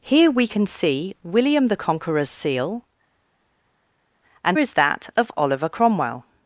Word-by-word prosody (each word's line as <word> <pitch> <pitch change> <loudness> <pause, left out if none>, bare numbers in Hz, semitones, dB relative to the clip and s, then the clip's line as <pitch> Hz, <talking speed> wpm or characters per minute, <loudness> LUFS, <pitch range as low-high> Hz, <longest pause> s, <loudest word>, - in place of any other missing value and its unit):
Here 320 +4 +5
we 250 -3 +2
can 210 -1 -1
see 170 0 -1
William 255 +9 +2
the 205 -4 -1
Conqueror's 160 -4 -2
seal, 150 - -2 1.6
and - - +2
is 285 -6 0
that - - +2
of 235 0 +1
Oliver 145 +1 -1
Cromwell. 210 - 0
205 Hz, 130 wpm, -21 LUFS, 150-240 Hz, 1.6 s, Here